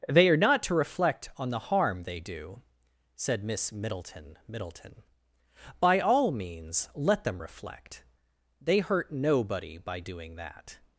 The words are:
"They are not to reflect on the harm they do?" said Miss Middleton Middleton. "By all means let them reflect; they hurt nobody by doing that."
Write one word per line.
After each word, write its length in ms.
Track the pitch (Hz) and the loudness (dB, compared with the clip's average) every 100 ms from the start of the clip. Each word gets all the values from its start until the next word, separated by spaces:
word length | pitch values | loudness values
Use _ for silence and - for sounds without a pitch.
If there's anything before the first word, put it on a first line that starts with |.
| - | 6
"They 220 | 147 185 | 6 8
are 80 | 156 | 6
not 260 | 214 277 | 6 4
to 120 | - | 2
reflect 540 | 170 143 - 175 - - - | 0 0 0 0 0 -10 -8
on 120 | 127 | -6
the 180 | 117 - | -6 -2
harm 380 | 196 147 92 | 0 0 -2
they 140 | 90 87 | -8 -8
do?" 440 | 85 80 78 120 _ _ _ _ _ | -8 -10 -10 -16 _ _ _ _ _
said 280 | - - 113 | -8 -4 -2
Miss 280 | 104 107 - | -2 -4 -4
Middleton 680 | 107 110 92 - - 76 78 - | -6 -6 -6 -8 -16 -16 -20 -14
Middleton. 560 | 110 90 - - - _ _ _ _ _ - - - | -10 -10 -12 -18 -20 _ _ _ _ _ -20 -20 2
"By 200 | 180 190 | 4 6
all 320 | 185 262 247 | 4 4 4
means 580 | 123 90 85 80 82 - | 0 -6 -8 -4 -4 -4
let 280 | - 151 202 | -2 0 2
them 200 | - 90 | 0 -6
reflect; 640 | 82 - 98 - - - _ _ _ _ _ _ | -12 -12 -14 -14 -16 -20 _ _ _ _ _ _
they 180 | 143 202 | 0 0
hurt 320 | 180 190 - | 2 0 0
nobody 680 | 143 147 139 104 95 82 80 | -2 2 2 2 -4 -6 -12
by 220 | 87 90 | -8 -8
doing 360 | 90 87 80 82 | -8 -10 -10 -10
that." 440 | 82 - - - _ | -12 -12 -20 -20 _